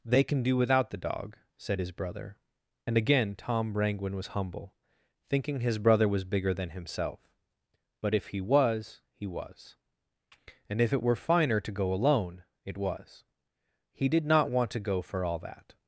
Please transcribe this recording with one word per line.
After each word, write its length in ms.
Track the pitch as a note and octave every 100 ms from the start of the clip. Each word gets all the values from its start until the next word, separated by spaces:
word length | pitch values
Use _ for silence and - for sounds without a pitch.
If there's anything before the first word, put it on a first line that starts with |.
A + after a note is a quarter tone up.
"They 200 | A2+ B2+
can 200 | C#3 C#3+
do 140 | B2 B2+
without 320 | B2 C3 B2
the 80 | F#2
dog," 400 | - - G#2+ - _ _
said 240 | - F#2+
his 120 | F2+
brother. 460 | F#2 F2+ G#2 G#2 - _ _ _ _ -
And 100 | A2+
again 380 | A2 C#3+ G2+
Tom 380 | F#2+ - A#2 A2
Brangwen 420 | G#2 G#2 G2+ G2
was 120 | G2 F#2
humble, 480 | G2+ F#2 F#2 F#2+ _ _ _ _ _ _
thinking 320 | C#3 C3 C#3
his 180 | A#2+ G#2+
brother 300 | G#2+ G#2+ G#2+
was 160 | G2+
bigger 300 | F#2+ G2+ F#2+
than 180 | F2+ F2+
himself. 640 | F2+ F2+ - D#2+ - _ _ _ _ _ _ _ _
But 140 | G#2+
if 120 | G#2 -
he 140 | G2
was, 600 | F#2+ C#3 B2+ A2+ G#2+ - _
he 140 | _ G2
was. 480 | E2+ - - - _ _ _ _ _ _ _ - _ _
And 100 | G#2+
if 140 | A#2
it 100 | C3+
were 120 | A#2+
finer 440 | A#2 - F3 D3 G#2+
to 120 | G#2
go 220 | G2+ F#2+
alone, 500 | F#2+ C3 C3+ F2+ F2+ - _
it 120 | - F#2+
was: 460 | G2 F#2+ G2 - _ _ _ _ _ _ _
he 160 | _ C3+
did 180 | D#3+
not 240 | D3+ D#3 C#3+
want 220 | B2 A#2+
to 80 | A#2
go 220 | G2+ F#2+
for 240 | - F#2+
all 140 | F2 E2+
that. 360 | F2+ - _ _